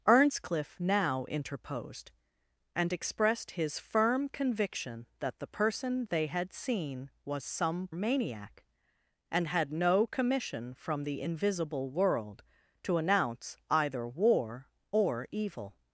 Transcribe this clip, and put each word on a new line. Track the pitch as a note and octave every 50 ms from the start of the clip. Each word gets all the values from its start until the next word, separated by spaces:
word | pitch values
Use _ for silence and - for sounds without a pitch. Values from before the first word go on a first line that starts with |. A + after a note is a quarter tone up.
| _
Earnscliff | - A#3 B3+ C#4+ D4 - - - - F3 D#3 D3 - - -
now | F3 F3+ G3 G#3 F3+ D3 C3 C3 B2+
interposed, | - - D3+ C#3 - D3 - - - C#3+ B2 - C3+ C3 - - - _ _ _ _ _ _ _ _ _ _ _ _ _
and | - F3 E3+
expressed | F3+ E3+ - - - - G#3+ G#3+ A#3 - - -
his | - E3+ D#3+ D3+ - -
firm | - - - A3 A3 A#3 B3+ C4+ C#4+ C#4
conviction | - - C#4 C4 A3+ G3+ G#3 - - - - B2+ A#2 A#2 A#2 _ _ _
that | - C3 - _
the | C#3+
person | - - - G#3 A3 - - - B3+ B3 B3+ B3 -
they | - D#3+ D#3
had | D3 D3+ F3+ F3+ F#3 -
seen | - - - A#3+ G3+ D#3+ C#3+ C3+ B2+ C3 C#3 _ _ _
was | C#3+ C#3+ C#3 -
some | - - - F3+ E3 E3+ F3+ F#3 F3+ D#3+
maniac, | F3 G3+ A3+ C4 C#4 A3+ C#3+ A2+ G#2+ G2+ G#2 - - _ _ _ _ _ _ _ _ _ _ _ _ _ _
and | - F3+ F3
had | D3 F3+ F3 D#3 C#3
no | D3 E3 F3 F3 F3+ G3+ A3+
commission | - - - B3 A#3+ C4 C4 - - - A#2+ A#2 B2 B2+
from | _ - - D#3 D3 C#3+
the | D3 C#3+ -
invisible | - E3+ E3 D3+ G3 G3+ G3 E3+ E3 D3 D3 C3+ C3+ C3+
world | C3 E3 G3 F#3+ D3+ A#2+ G#2+ G#2+ G2+ - - _ _ _ _ _ _ _
to | - - F3 E3
announce | D#3+ F3 G3+ G3 D3 A#2+ A#2+ - - - - _ _ _
either | - D#3 D3+ D3 C3 B2 A#2 A#2+
war | A#2+ D#3 G3+ A#3+ A3 D#3+ A#2+ A2 A2+ B2+ C3+ _ _ _ _ _
or | - G#3+ G#3 D#3+ A#2+ A#2 B2+ -
evil. | - G#3+ G#3+ G3+ - B2+ G#2 G2 - _ _ _